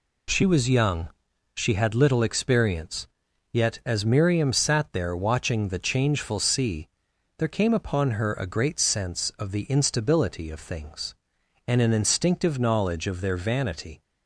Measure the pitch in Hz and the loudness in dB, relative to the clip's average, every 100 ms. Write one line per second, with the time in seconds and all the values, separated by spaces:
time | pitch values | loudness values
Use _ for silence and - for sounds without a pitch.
0 | _ _ - - 196 165 120 123 107 85 | _ _ -6 0 4 4 4 2 2 0
1 | 85 _ _ _ _ - - 98 110 110 | -6 _ _ _ _ -6 -2 0 0 2
2 | 143 123 113 - - 123 113 82 80 - | 4 4 0 -2 2 2 2 -2 -8 -12
3 | - _ _ _ _ 117 117 - - 110 | -12 _ _ _ _ -2 0 -2 -4 -2
4 | 110 131 170 175 139 - - 151 151 92 | 2 4 4 2 2 0 0 0 0 -4
5 | 87 87 101 123 - 117 101 92 - 131 | -4 -2 0 0 0 -2 -2 -2 -2 0
6 | 143 147 - 101 - - 123 78 - _ | 0 0 -2 -2 -2 0 -2 -4 -10 _
7 | _ _ _ - 160 - 220 226 - 143 | _ _ _ -6 -4 0 2 2 0 0
8 | 139 104 107 - 92 110 143 - - 110 | 0 0 -2 -2 -4 -2 -2 0 -2 -2
9 | 92 85 - - 104 104 110 139 139 123 | -4 -4 -8 -6 -4 -4 0 2 2 0
10 | 110 165 98 - 80 78 - 85 76 - | 2 2 0 -4 -10 -10 -10 -10 -10 -12
11 | - - _ _ _ _ - 123 117 110 | -12 -12 _ _ _ _ 0 2 4 2
12 | 107 - 175 180 180 135 120 110 95 85 | 2 2 2 2 0 2 2 2 0 -2
13 | 101 90 95 90 95 127 123 82 80 78 | -4 -2 -2 -2 -2 -2 -2 -6 -12 -18
14 | _ _ | _ _